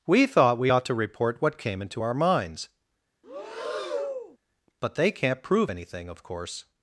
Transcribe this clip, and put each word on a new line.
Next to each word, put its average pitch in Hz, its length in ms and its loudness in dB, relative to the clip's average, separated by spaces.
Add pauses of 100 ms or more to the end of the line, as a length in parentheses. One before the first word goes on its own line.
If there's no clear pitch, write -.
"We 233 200 6
thought 123 300 6
we 127 140 2
ought 127 160 4
to - 80 -2
report 117 480 -2
what 151 160 0
came 98 240 -4
into 101 220 -6
our 117 120 -2
minds. 131 560 0 (2000)
But - 160 -6
they 170 160 2
can't 131 300 -2
prove 190 300 0
anything, 87 400 -10
of 85 140 -14
course." 87 420 -10 (160)